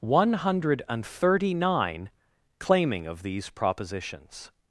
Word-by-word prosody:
One 180 - +4
hundred 185 - 0
thirty 180 - +1
nine 100 - 0 0.5
claiming 155 - +2
of 85 +1 -10
these 95 0 -7
propositions. 95 -1 -6
125 Hz, 100 wpm, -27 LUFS, -, 0.5 s, One